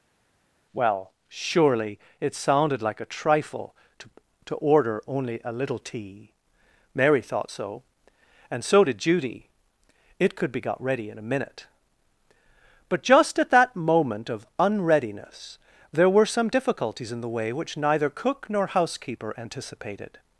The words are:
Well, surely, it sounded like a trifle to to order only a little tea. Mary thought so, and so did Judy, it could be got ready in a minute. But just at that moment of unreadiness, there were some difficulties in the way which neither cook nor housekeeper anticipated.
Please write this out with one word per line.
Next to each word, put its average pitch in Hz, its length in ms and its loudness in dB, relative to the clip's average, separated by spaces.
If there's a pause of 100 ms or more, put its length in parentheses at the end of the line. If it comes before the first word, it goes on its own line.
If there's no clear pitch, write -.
(720)
Well, 101 380 -2 (160)
surely, 117 720 0 (200)
it 143 140 -4
sounded 139 480 0
like 107 180 -4
a 110 60 -10
trifle 147 680 -2 (260)
to - 100 -20 (360)
to 151 100 -6
order 135 520 2
only 131 360 -4
a 120 80 -6
little 127 260 -6
tea. 104 540 -14 (600)
Mary 131 280 2
thought - 300 -6
so, 107 340 -12 (680)
and 123 140 -8
so 202 200 6
did 127 140 0
Judy, 165 480 -2 (720)
it 170 180 0
could 147 160 -4
be 120 80 -6
got 110 220 -6
ready 120 280 -4
in 110 80 -16
a 110 140 -8
minute. - 340 -6 (1200)
But - 140 -2
just 294 380 6
at 294 100 0
that 247 260 4
moment 160 540 0
of 107 160 -8 (140)
unreadiness, 160 1000 0 (340)
there 170 160 6
were 208 180 6
some 233 220 -2
difficulties 127 640 -2
in 120 100 -8
the 120 60 -6
way 113 240 -4
which 151 240 -8
neither 147 320 0
cook - 400 -4
nor 202 200 -2
housekeeper 139 680 -4
anticipated. 110 800 -14 (220)